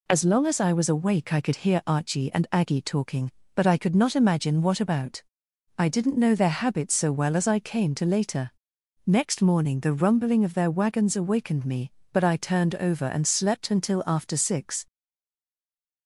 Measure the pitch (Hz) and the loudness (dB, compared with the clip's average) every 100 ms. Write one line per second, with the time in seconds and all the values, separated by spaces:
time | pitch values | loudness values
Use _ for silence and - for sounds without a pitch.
0 | _ 175 175 220 311 294 185 170 165 151 | _ 2 4 2 2 0 0 2 0 0
1 | 190 190 - 151 147 143 196 180 - 151 | 0 -2 -2 -2 -2 -2 0 0 0 -2
2 | - 143 135 175 160 185 175 139 - 147 | -2 -4 -2 -2 0 0 0 -2 -2 -4
3 | 131 135 131 - - - 190 170 185 180 | -4 -6 -6 -10 -8 0 2 2 2 2
4 | 247 285 220 165 151 156 170 190 196 151 | 2 2 2 2 0 0 0 -2 -2 -2
5 | 131 - _ _ _ _ _ - 170 226 | -4 -12 _ _ _ _ _ -2 0 0
6 | 247 277 233 214 180 156 247 185 143 - | 0 2 2 4 2 0 -2 -2 -4 -2
7 | 156 143 147 165 202 214 - 233 180 139 | 0 0 0 0 0 -2 -2 -2 -2 0
8 | 170 202 202 139 131 _ _ _ _ _ | 0 0 -2 -4 -6 _ _ _ _ _
9 | - 202 294 - 185 170 151 135 151 143 | 0 0 0 0 2 2 0 0 -2 2
10 | 185 233 233 226 196 175 175 165 214 220 | 2 2 2 2 0 0 0 0 -2 0
11 | 208 202 180 220 - 147 131 127 127 - | 0 0 0 -2 0 -4 -2 -4 -6 -12
12 | _ 190 175 165 - 185 175 175 180 165 | _ 0 2 0 0 2 2 0 -2 -2
13 | 131 151 156 - 196 - - 202 180 190 | -2 -2 -2 0 0 -2 0 -2 0 -2
14 | 170 160 - 151 - 170 - - - _ | 0 -4 -2 -4 -2 -4 -4 -12 -12 _
15 | _ _ _ _ _ _ _ _ _ _ | _ _ _ _ _ _ _ _ _ _